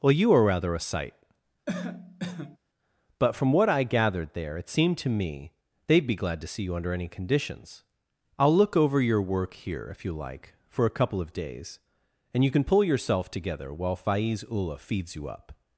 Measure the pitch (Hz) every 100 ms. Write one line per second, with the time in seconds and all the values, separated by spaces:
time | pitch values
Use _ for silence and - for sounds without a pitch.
0 | 139 147 233 147 107 90 87 85 - 87
1 | 69 _ _ _ _ _ - - - -
2 | - - 175 165 147 - _ _ _ _
3 | _ _ 123 - 131 156 220 147 123 120
4 | 110 92 80 87 78 80 - - 170 170
5 | 135 107 87 71 71 _ _ _ - 165
6 | 131 95 92 82 80 - 92 87 85 90
7 | 87 - 92 143 - - - - _ _
8 | _ _ _ - 143 170 208 175 151 139
9 | 120 107 92 95 92 - - 73 55 64
10 | 95 78 67 67 - _ _ - 113 -
11 | 123 98 82 - 76 62 - - _ _
12 | _ _ _ 127 135 143 135 196 196 135
13 | - 98 90 98 87 76 69 73 90 90
14 | - 101 113 110 - 110 87 69 - 104
15 | 87 78 69 50 - - _